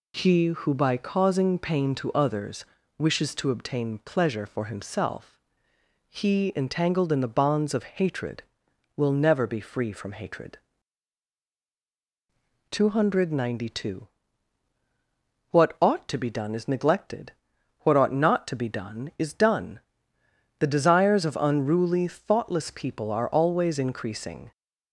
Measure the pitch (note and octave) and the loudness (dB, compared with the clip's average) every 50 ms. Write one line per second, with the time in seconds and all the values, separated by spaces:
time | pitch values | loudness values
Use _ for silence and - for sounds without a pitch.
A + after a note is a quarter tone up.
0 | _ _ - - - F#3 F3+ E3+ E3+ E3+ E3 - - D3+ C#3+ C3 C#3+ C3 B2+ B2+ | _ _ -10 0 4 4 4 4 4 0 -2 -2 -2 -2 0 2 2 2 0 -2
1 | - - - F#3 F#3+ F#3+ F#3 F#3+ F#3+ F#3+ F#3 E3+ - - E3+ C#3+ C#3 C3+ C3+ - | -4 -4 0 2 2 2 2 2 2 2 0 -2 -2 -2 -2 0 0 0 -2 -4
2 | - A#2+ - D3 D3 C3 G#2+ G2+ G2+ G2+ - - - _ _ _ _ _ _ - | -6 -2 0 2 2 2 0 -4 -6 -8 -12 -14 -16 _ _ _ _ _ _ -2
3 | D3 D#3+ - - D#3 C#3 - - - C#3+ B2 A2+ - - C3+ B2 A#2 A2+ A2 G#2+ | 0 0 0 0 -2 -4 -4 -4 -2 -2 -2 -2 -6 -6 -6 -4 -4 -4 -6 -8
4 | _ - - - F3 D#3 A2+ G#2+ G#2 - _ G#2 G#2+ G#2+ G#2+ G2+ - - - G#3 | _ -4 0 0 0 0 0 -4 -8 -6 _ -6 -6 -6 -6 -10 -10 -6 -4 -2
5 | F3 - - - - _ _ _ _ _ _ _ _ _ _ _ _ _ _ _ | -2 -2 -4 -8 -14 _ _ _ _ _ _ _ _ _ _ _ _ _ _ _
6 | _ _ _ - - G3+ G3 G3 G3 F#3+ - D3+ C3+ B2+ - E3 E3+ F3 F3+ F#3 | _ _ _ -2 0 0 2 2 0 -2 -2 -4 -4 -4 -2 0 0 0 2 0
7 | F3+ D#3+ D3+ C3+ B2+ A#2 A2+ C#3+ C#3 C#3+ D3+ D3+ D3+ C#3+ C#3+ B2 - - - - | 0 2 2 0 0 0 2 2 2 2 2 0 0 -2 -2 -4 -6 -6 -4 -2
8 | - - - - - D2+ - - - _ _ _ _ _ _ _ _ _ _ - | -2 -2 -2 -6 -10 -10 -10 -12 -18 _ _ _ _ _ _ _ _ _ _ 0
9 | D3 C#3+ C#3 C#3+ D3 D#3+ D#3 C3+ B2 G2+ A2+ A2 - - - C3 B2 A2 G2+ - | 0 2 2 4 4 4 4 4 2 -2 -2 -6 -8 -6 -4 -4 -4 -4 -4 -8
10 | - F#2+ G2 - G2+ E2+ - - - - - - _ _ _ _ _ _ _ _ | -10 -12 -10 -10 -12 -12 -12 -12 -14 -16 -16 -20 _ _ _ _ _ _ _ _
11 | _ _ _ _ _ _ _ _ _ _ _ _ _ _ _ _ _ _ _ _ | _ _ _ _ _ _ _ _ _ _ _ _ _ _ _ _ _ _ _ _
12 | _ _ _ _ _ _ _ _ _ _ _ _ _ _ - - G#3 G#3+ G3+ A3+ | _ _ _ _ _ _ _ _ _ _ _ _ _ _ -2 0 0 2 2 2
13 | G#3 G3+ F#3 F#3 F#3 E3 D3+ C3+ B2 A#2+ A#2+ A2 A#2 A2 _ - - A2 F#2+ - | 0 2 2 2 0 0 0 -2 -2 -2 -2 -4 -6 -6 _ -6 -6 -6 -6 -8
14 | A2 _ _ _ _ _ _ _ _ _ _ _ _ _ _ _ _ _ _ _ | -12 _ _ _ _ _ _ _ _ _ _ _ _ _ _ _ _ _ _ _
15 | _ _ _ _ _ _ _ _ _ _ - E3+ D#3+ D#3+ - _ E3+ G#3 D4 F#4 | _ _ _ _ _ _ _ _ _ _ 6 6 6 6 4 _ 4 4 4 0
16 | _ - - C3 C3 A#2+ G#2+ A#2+ G#2+ G#2 A2 A2+ - - C3+ B2+ - D3 F3 G3 | _ -8 -6 -4 -4 -4 -4 -4 -4 -4 -6 -6 -2 -2 -2 2 2 2 2 2
17 | - _ - - - - _ _ _ _ _ _ _ _ _ _ _ D#3 D3 C#3 | -2 _ -16 -14 -14 -18 _ _ _ _ _ _ _ _ _ _ _ 4 6 6
18 | C3 - C3 C3+ D3 E3+ A#3+ - - - C#3 A2+ A#2+ A2+ - A2+ F#2+ G2+ G#2+ A2 | 4 4 2 2 2 2 2 0 -2 -8 -6 -6 -6 -6 -6 -8 -10 -10 -10 -10
19 | C3 E3+ _ - D#3 D3 - _ G#3+ A3+ G#3 C3 F2+ - A2 - _ _ _ _ | -10 -10 _ -6 -6 -6 2 _ 4 4 4 0 -4 -8 -14 -18 _ _ _ _
20 | _ _ _ _ _ _ _ _ _ _ _ _ D#3 C#3+ C#3 D3 C3 F3 E3+ F3+ | _ _ _ _ _ _ _ _ _ _ _ _ -2 0 0 2 4 6 6 6
21 | G3 G3+ G#3 G3+ E3 D#3+ B2+ - - D3 D3 D3 C3+ C3+ E3 F3+ F3+ F3 F3 F3+ | 6 4 4 2 0 -2 -2 0 0 2 2 2 2 2 2 2 2 2 0 0
22 | F3 E3+ - - _ - G#3 F#3 - - F3 D#3+ - - - - - C3 - - | -2 -4 -6 -12 _ 0 0 0 0 -2 -4 -4 -4 -6 -10 -8 -8 -8 -6 -4
23 | A2 G#2+ G#2+ A2 A#2+ - - D3+ E3 F3 F3 F3 F3 E3+ D#3 C#3 C3 B2+ B2 - | -4 -4 -2 -2 -2 0 2 2 2 2 2 0 0 0 0 0 -2 -2 -4 -4
24 | - A2+ G#2+ - - F2+ D#2 B1+ - - _ _ _ _ _ _ _ _ | -6 -6 -6 -6 -10 -12 -12 -12 -16 -20 _ _ _ _ _ _ _ _